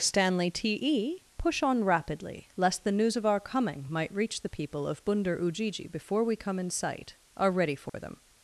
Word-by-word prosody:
STANLEY 185 -3 +4
T 210 +5 0
E 295 - 0
push 335 -2 +1
on 260 -6 +3
rapidly, 165 -5 -1
lest 185 +2 +2
the 205 - +3
news 220 +3 +3
of 220 - -2
our 205 -1 +5
coming 200 - -2
might 160 +4 -3
reach 215 +2 -1
the 205 - -5
people 145 -2 -5
of - - -5
Bunder 205 -4 +1
Ujiji 175 +3 -2
before 200 +8 -1
we 225 -1 +1
come 195 -2 -4
in 180 -1 -4
sight, - - -4 0.2
are 195 0 +4
ready 175 -6 +2
for - - -11
them. - - -13
195 Hz, 200 wpm, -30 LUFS, 170-220 Hz, 0.2 s, our